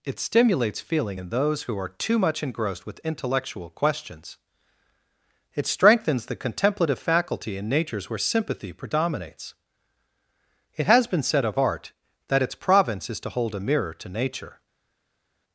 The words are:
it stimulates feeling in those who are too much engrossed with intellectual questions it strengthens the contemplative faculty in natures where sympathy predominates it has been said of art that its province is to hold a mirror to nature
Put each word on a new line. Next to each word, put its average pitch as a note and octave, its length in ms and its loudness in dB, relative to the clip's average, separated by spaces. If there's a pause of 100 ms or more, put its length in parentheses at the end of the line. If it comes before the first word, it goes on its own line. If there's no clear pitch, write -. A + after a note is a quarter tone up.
it - 160 -8
stimulates E3 640 2
feeling G#2+ 380 -2
in F#2 140 -8
those C#3+ 340 0
who G#2+ 120 -2
are F#2+ 120 -4
too - 320 0
much D#3+ 220 0
engrossed A2 440 -4
with - 160 -10
intellectual B2+ 680 -4
questions - 680 -4 (1200)
it C#3+ 100 -2
strengthens F#3 600 4
the A#2+ 100 -4
contemplative D#3 640 0
faculty E3 560 -2
in G#2 120 -4
natures B2+ 400 -2
where G#2+ 120 -4
sympathy - 520 -2
predominates C3+ 840 -4 (1200)
it C#3 100 0
has A#3 220 6
been D#3 160 0
said C3+ 200 2
of A2 140 0
art A2+ 320 0 (380)
that C#3 140 2
its - 120 -4
province C#3+ 560 2
is G#2+ 80 -6
to - 100 -6
hold A2+ 280 -2
a F#2+ 40 -4
mirror G#2 340 -2
to - 140 -14
nature - 520 -6 (960)